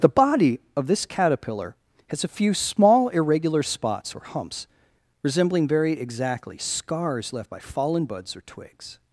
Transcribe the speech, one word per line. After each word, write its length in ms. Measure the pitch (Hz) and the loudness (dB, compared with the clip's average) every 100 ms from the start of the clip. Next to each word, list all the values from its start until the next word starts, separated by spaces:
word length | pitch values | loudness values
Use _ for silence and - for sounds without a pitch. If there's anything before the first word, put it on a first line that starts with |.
The 80 | - | 6
body 520 | 269 269 294 151 117 _ | 6 4 4 2 2 _
of 120 | - 135 | -6 -2
this 180 | 208 | -2
caterpillar 680 | - - 175 135 - 104 90 - _ _ _ | -4 0 0 0 -4 -8 -10 -14 _ _ _
has 160 | 151 | -8
a 40 | - | -8
few 280 | - 208 | 0 0
small, 540 | 190 - - 202 240 247 | 0 -2 6 6 6 4
irregular 520 | 170 156 156 160 156 | 0 2 2 2 0
spots 540 | 143 - 110 98 - | -2 -4 -4 -4 -8
or 60 | - | -14
humps, 440 | - 147 90 - - _ _ _ _ _ | -10 -8 -8 -12 -16 _ _ _ _ _
resembling 460 | 143 147 180 180 147 | -2 2 2 2 2
very 260 | 156 160 | 2 0
exactly 640 | 156 120 117 127 123 - 90 | -2 -6 -4 -4 -4 -10 -10
scars 760 | - - - 165 175 123 - | -8 -8 -6 -4 -2 -4 -6
left 180 | 123 - | -10 -10
by 100 | 95 | -14
fallen 460 | - - 143 170 | -8 -4 0 0
buds 320 | 143 95 92 - | -2 -6 -10 -14
or 40 | |
twigs. 580 | - - - _ - - _ | -16 -20 -20 _ -20 -20 _